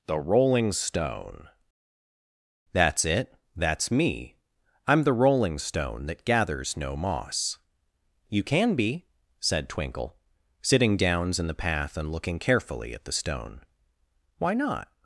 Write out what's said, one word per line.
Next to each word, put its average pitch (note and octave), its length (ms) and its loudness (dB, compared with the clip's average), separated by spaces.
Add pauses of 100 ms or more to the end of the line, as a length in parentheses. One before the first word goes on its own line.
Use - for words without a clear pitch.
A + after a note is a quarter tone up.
"The D#2 120 0
Rolling A2+ 520 4
Stone!" G#1 760 -6 (1300)
"That's E2+ 320 2
it. F2 280 0 (220)
That's D#2+ 340 -2
me. A#2+ 480 -2 (500)
I'm D3+ 160 4
the C#3 100 4
Rolling A#2+ 440 4
Stone C2 500 -6
that - 180 -8
gathers F#2+ 500 0
no C#2 200 -4
moss." D#2+ 640 -4 (680)
"You G2+ 140 0
can G3+ 320 2
be," A#2+ 320 -2 (320)
said D2+ 300 -2
Twinkle, C2 480 -6 (440)
sitting A#2 360 4
downs F2 420 2
in E2+ 80 0
the D#2+ 60 -4
path D#2 440 -2
and D#2 140 -4
looking E2+ 280 -4
carefully A#1+ 540 0
at - 120 -14
the C#2 60 -8
stone. A#1 500 -6 (760)
"Why F3 160 0
not?" A#3+ 380 -2 (140)